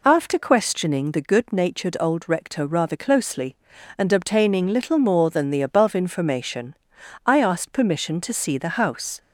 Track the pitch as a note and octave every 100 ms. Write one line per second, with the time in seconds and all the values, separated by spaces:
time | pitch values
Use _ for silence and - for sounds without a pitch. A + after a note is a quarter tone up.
0 | C#4 E4 - F4 - B3 - - E3 C#3
1 | C#3+ D#3 C#3 G3+ - D#3+ F3+ - - -
2 | E3 E3 - D#3+ - - C#3+ E3+ E3 D3+
3 | - C#4 - - C3 - _ - - -
4 | G3 G3 - A3 G#3+ F#3+ F#3 A3+ - D#4+
5 | A#3+ F3 D#3+ D#3+ C#3+ C#3+ C#3 G3+ A3 F#3+
6 | F3+ - E3 B2+ - B2 A#2+ - _ _
7 | - - - C#4+ A3 F3 - - A3+ D#3+
8 | - D#3+ - - - C3+ E3+ A3+ G3 A#2+
9 | - - _